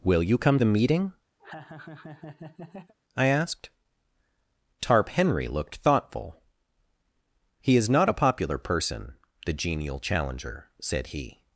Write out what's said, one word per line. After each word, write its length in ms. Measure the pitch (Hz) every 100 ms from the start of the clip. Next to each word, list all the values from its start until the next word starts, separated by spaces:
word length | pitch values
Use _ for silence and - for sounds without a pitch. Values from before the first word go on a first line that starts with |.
"Will 200 | 95 85
you 160 | 85 120
come 180 | 143 139
the 180 | 113 104
meeting?" 380 | 127 165 190 - _ _ - 156 147 156 - 147 160 147 156 - 156 160 165 190 170 _ _ -
I 120 | 131
asked. 420 | 143 165 - - _ _ _ _ _ _ _ _ _ _ _
Tarp 260 | - 113 -
Henry 400 | - 180 80 62
looked 280 | 71 - -
thoughtful. 580 | 151 139 - - 95 - _ _ _ _ _ _ _ _ _ _ _ _
"He 160 | - 123
is 100 | 110
not 220 | 139 196
a 120 | -
popular 360 | 135 - 76 69
person, 560 | - 85 - 57 50 - _ _ -
the 80 |
genial 440 | 76 85 78 73 67
Challenger," 680 | - 90 69 65 64 71 - _
said 260 | - 67 62
he. 360 | 78 60 - _